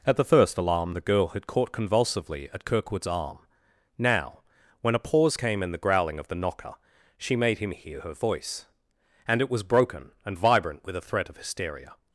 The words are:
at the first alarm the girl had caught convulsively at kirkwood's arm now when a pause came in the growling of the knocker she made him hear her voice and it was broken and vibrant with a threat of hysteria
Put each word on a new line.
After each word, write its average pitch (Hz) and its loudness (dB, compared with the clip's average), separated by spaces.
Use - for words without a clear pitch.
at 135 4
the 143 2
first 135 6
alarm 85 0
the 85 -6
girl 98 2
had - -8
caught 123 0
convulsively 98 -2
at - -12
kirkwood's 104 -2
arm 85 -4
now 110 0
when 117 2
a 117 0
pause 156 2
came 107 -2
in 90 -2
the 82 -8
growling 87 2
of 73 -12
the 87 -6
knocker 90 -6
she - -2
made 117 2
him 101 -6
hear 76 -12
her 80 -10
voice - -6
and 117 2
it 131 -2
was 113 -2
broken 95 2
and 95 -8
vibrant 90 2
with 95 -8
a 90 -4
threat - -4
of - -18
hysteria 73 -10